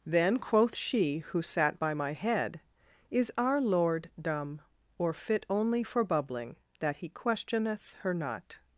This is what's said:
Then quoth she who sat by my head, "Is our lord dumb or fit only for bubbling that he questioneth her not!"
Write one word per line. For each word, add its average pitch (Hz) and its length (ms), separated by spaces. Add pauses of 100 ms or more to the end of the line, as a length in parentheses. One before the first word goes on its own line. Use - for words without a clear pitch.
Then 170 340
quoth 226 360
she 160 440
who 165 240
sat 151 340
by 156 160
my 147 200
head, 160 460 (520)
"Is 240 260
our 262 240
lord 170 480 (100)
dumb 151 420 (360)
or 170 160
fit - 360
only 226 340
for 233 220
bubbling 139 500 (240)
that 147 160
he - 140
questioneth 220 960
her 185 100
not!" 151 460 (180)